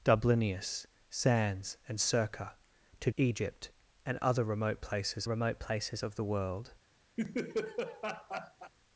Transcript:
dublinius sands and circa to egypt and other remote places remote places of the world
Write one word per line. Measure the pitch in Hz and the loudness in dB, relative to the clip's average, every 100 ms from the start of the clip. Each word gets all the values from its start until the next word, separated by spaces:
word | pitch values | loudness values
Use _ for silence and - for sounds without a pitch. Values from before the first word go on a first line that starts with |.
dublinius | - 113 120 117 110 92 - - - _ _ | 6 6 6 4 4 -2 -6 -8 -10 _ _
sands | - 135 117 107 95 98 - - | 2 4 4 2 -2 -8 -12 -10
and | 110 | -2
circa | - 120 107 - 98 - _ _ _ - | 2 2 0 -4 -10 -12 _ _ _ -2
to | - | 0
egypt | 113 127 107 98 - - _ _ _ - | 4 2 2 -4 -6 -18 _ _ _ -6
and | 127 | 0
other | 131 123 | 2 2
remote | 110 107 107 107 | 2 0 0 -2
places | - 104 95 - | -4 -2 -2 -4
remote | 110 113 117 113 | -4 0 0 -2
places | - 110 - 110 | -4 -4 -4 -6
of | 113 107 | -6 -4
the | 104 | -2
world | 101 95 92 120 - _ _ _ - 220 247 - 220 214 - - - 220 - - 190 185 _ 175 _ _ | 0 0 -4 -8 -18 _ _ _ -6 -4 -4 -2 -4 -4 -6 -8 -6 -8 -8 -8 -10 -10 _ -20 _ _